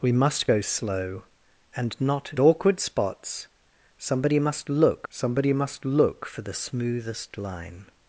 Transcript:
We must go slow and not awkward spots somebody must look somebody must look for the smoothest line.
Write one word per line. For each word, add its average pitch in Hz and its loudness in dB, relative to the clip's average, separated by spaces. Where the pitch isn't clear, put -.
We 123 2
must 131 2
go 107 4
slow 95 -4
and 120 -4
not 139 -2
awkward 165 6
spots - -4
somebody 147 0
must 147 -2
look 143 2
somebody 135 0
must 139 -2
look 135 2
for - -12
the 101 -8
smoothest 120 -6
line. 90 -8